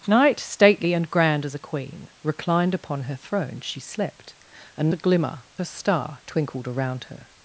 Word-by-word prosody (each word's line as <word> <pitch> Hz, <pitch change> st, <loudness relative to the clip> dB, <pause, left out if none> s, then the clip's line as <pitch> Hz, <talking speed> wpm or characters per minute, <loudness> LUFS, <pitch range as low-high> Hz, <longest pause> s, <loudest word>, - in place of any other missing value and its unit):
Night, 250 Hz, +6 st, +6 dB
stately 200 Hz, -4 st, +5 dB
and 170 Hz, -2 st, -1 dB
grand 160 Hz, -4 st, +4 dB
as 145 Hz, -, -6 dB
a 145 Hz, -, -7 dB
Queen, 145 Hz, +3 st, -9 dB
reclined 170 Hz, +4 st, +1 dB
upon 145 Hz, -6 st, -4 dB
her 140 Hz, +2 st, -6 dB
throne; 195 Hz, +9 st, -4 dB
she -, -, -6 dB
slept; -, -, -7 dB, 0.4 s
and 155 Hz, +1 st, +1 dB
a 180 Hz, -, -2 dB
glimmer, 165 Hz, -7 st, +1 dB, 0.2 s
a 180 Hz, -, -2 dB
star 155 Hz, -8 st, -2 dB
twinkled 135 Hz, -5 st, -3 dB
around 130 Hz, 0 st, -4 dB
her. -, -, -17 dB
155 Hz, 170 wpm, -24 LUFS, 140-180 Hz, 0.4 s, Night